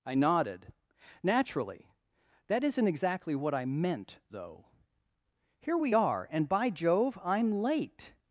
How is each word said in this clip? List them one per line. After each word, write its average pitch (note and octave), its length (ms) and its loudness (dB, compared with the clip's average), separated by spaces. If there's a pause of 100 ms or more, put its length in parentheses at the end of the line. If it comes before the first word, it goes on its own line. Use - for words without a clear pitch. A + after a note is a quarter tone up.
I C3 100 -6
nodded. C#3+ 580 2 (500)
"Naturally! E3+ 680 -2 (560)
That A#3+ 160 0
isn't C4+ 240 2
exactly F3+ 480 -2
what C#3+ 180 -2
I C3 120 -2
meant, C#3 540 -4 (100)
though. F2 380 -12 (920)
Here E4 180 -2
we C#4+ 200 2
are, C3 380 2
and D#3 160 0
by G#3 220 2
Jove, F3+ 540 2
I'm G#3+ 280 0
late!" A#3 640 -4 (180)